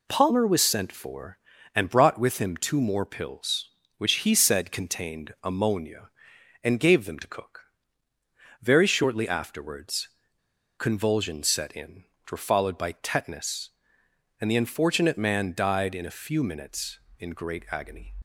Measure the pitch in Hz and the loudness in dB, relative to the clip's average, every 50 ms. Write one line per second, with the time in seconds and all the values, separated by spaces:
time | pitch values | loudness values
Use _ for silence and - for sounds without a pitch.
0 | _ _ - - 277 320 240 247 233 208 180 151 - - - 107 95 - - - | _ _ 2 4 4 4 6 2 4 4 4 4 4 2 2 -2 -4 -6 -10 -14
1 | - 65 65 67 67 87 - _ _ _ - - - - _ 107 98 90 - 123 | -12 -12 -12 -10 -12 -14 -16 _ _ _ -20 -20 -20 -4 _ -2 0 4 6 8
2 | 139 156 - 107 117 123 - - 113 95 87 - - - 151 147 127 107 98 101 | 8 8 6 4 0 0 2 0 -2 -2 -2 -4 -4 0 0 2 2 2 2 0
3 | - - - - 85 67 67 - - - - - - _ _ _ _ _ _ _ | -2 -4 -4 -8 -8 -8 -8 -10 -4 -4 -4 -4 -4 _ _ _ _ _ _ _
4 | 110 110 - - - 214 220 202 - - 113 92 85 - - - 90 85 - - | 0 0 0 2 2 2 4 4 4 4 4 2 0 -2 -6 -8 -6 -6 -6 -6
5 | 90 82 80 80 76 - - _ - 92 92 95 107 107 104 90 78 73 - - | -6 -6 -6 -8 -10 -12 -16 _ -6 -4 0 0 2 0 0 -2 -4 -10 -14 -18
6 | - - _ _ - - - - - _ _ - - 117 120 113 151 165 180 143 | -20 -20 _ _ -20 -20 -20 -20 -20 _ _ -2 0 0 2 4 6 4 4 4
7 | 101 95 78 71 - - - - - _ _ - - _ _ _ _ _ _ _ | 2 -4 -10 -10 -12 -12 -12 -14 -14 _ _ -20 -20 _ _ _ _ _ _ _
8 | _ _ _ _ _ _ _ _ - - - _ - 117 135 156 196 196 - - | _ _ _ _ _ _ _ _ -20 -20 -20 _ 2 6 6 6 6 4 4 2
9 | 131 131 113 110 113 92 87 82 73 - - 76 71 76 73 71 76 - - - | 2 0 2 0 -2 0 -2 -4 -4 -8 -12 -14 -12 -12 -14 -14 -10 -8 -8 -8
10 | - - _ _ _ _ _ _ _ _ _ _ _ _ _ _ - 120 110 98 | -8 -8 _ _ _ _ _ _ _ _ _ _ _ _ _ _ -2 -2 0 2
11 | 110 107 107 107 95 87 80 76 71 - - - 76 73 - - 76 78 82 92 | 2 2 2 2 0 -4 -8 -4 -2 -2 -2 -2 -4 -8 -10 -14 -14 -14 -18 -20
12 | _ _ _ _ _ - - - - - 110 101 98 95 90 - 87 87 85 _ | _ _ _ _ _ -12 -10 -10 0 2 4 4 4 2 -2 -4 -6 -8 -6 _
13 | - - - - - - 82 - - - - - - - _ _ _ _ _ _ | -8 -2 -2 -2 -2 -4 -12 -8 -8 -8 -8 -8 -10 -14 _ _ _ _ _ _
14 | _ _ _ _ _ _ _ _ 110 107 113 117 117 - - - 156 170 - - | _ _ _ _ _ _ _ _ -2 0 2 2 0 0 0 0 2 2 2 2
15 | 170 165 - 101 107 107 104 101 98 92 85 - 101 98 98 95 98 95 95 92 | 2 2 2 2 0 0 2 0 0 -2 -2 0 0 0 2 0 0 -2 -4 -6
16 | 85 90 - - - - 151 156 135 98 80 73 69 - - - - - - _ | -10 -10 -12 -14 -8 -4 -2 -2 -2 -2 -4 -8 -12 -10 -10 -8 -8 -8 -12 _
17 | _ - - _ 87 87 82 - 87 85 85 85 - - - 76 71 - 73 - | _ -20 -16 _ -12 -10 -10 -8 -6 -6 -6 -8 -6 -8 -8 -8 -8 -10 -14 -16
18 | - - - - | -16 -14 -14 -14